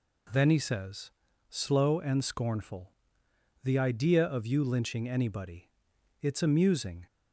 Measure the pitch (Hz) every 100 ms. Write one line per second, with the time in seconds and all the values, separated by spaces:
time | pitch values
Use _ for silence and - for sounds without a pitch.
0 | _ _ - 127 143 156 - 110 95 101
1 | - _ _ _ _ - - 135 143 160
2 | 143 135 - - 117 110 - 95 92 _
3 | _ _ _ _ _ _ 131 131 131 113
4 | 156 170 165 135 110 143 135 123 117 120
5 | 120 127 120 101 90 85 _ _ _ _
6 | _ _ 143 - 160 151 190 160 95 87
7 | 87 _ _